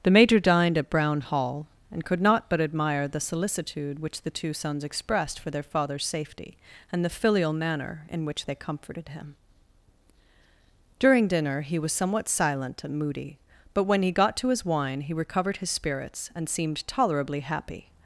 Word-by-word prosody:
The 185 - +5
Major 220 +2 +10
dined 175 -3 +5
at 145 - -4
Brown 150 -2 +2
Hall, 140 +3 -3 0.2
and 165 - -6
could 180 +2 -1
not 215 +3 +5
but 175 -2 +2
admire 150 -2 0
the 150 +2 -5
solicitude 155 -4 -3
which 155 0 -7
the 160 - -5
two 160 0 -4
sons 150 -1 -5
expressed 145 0 -2
for 160 - -8
their 145 0 -4
father's 145 -2 -2
safety, 155 -3 -6 0.3
and 175 -1 0
the - - 0
filial 190 -5 +2
manner 155 -1 -4
in 165 -3 -5
which 150 0 -5
they 140 - -5
comforted 155 +2 -10
him. 150 -1 -14 1.6
During 255 -4 +7
dinner 150 -6 0
he 160 +3 -3
was 160 -1 -1
somewhat 200 +4 0
silent 135 -4 0
and 145 0 -6
moody; 145 0 -5 0.4
but 200 - +4
when 200 0 +3
he 185 -1 +2
got 195 +3 +4
to 255 - 0
his 250 -5 +1
wine 140 -5 -1
he 155 +3 -6
recovered 185 +4 -2
his 185 -2 -5
spirits, 145 -5 -4
and 165 -3 -6
seemed 155 -3 -2
tolerably 145 - 0
happy. 135 - -7
160 Hz, 180 wpm, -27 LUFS, 145-180 Hz, 1.6 s, Major